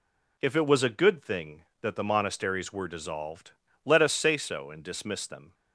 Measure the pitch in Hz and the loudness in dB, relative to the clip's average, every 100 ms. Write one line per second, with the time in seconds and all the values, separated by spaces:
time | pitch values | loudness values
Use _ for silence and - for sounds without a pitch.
0 | _ _ _ _ 139 151 147 139 123 110 | _ _ _ _ 0 2 4 4 4 4
1 | 185 165 - 92 76 76 _ _ 110 104 | 4 4 -6 -6 -6 -16 _ _ -6 -4
2 | 104 104 101 - 98 95 85 98 92 82 | 0 2 2 -2 -2 -2 -4 -8 -8 -8
3 | 82 78 76 82 - _ _ _ 127 156 | -8 -8 -8 -12 -20 _ _ _ 4 6
4 | 151 - 160 151 - 80 69 78 78 85 | 6 4 0 0 -4 -8 -8 -12 -10 -10
5 | - 98 - 69 73 _ _ | -6 -6 -8 -14 -18 _ _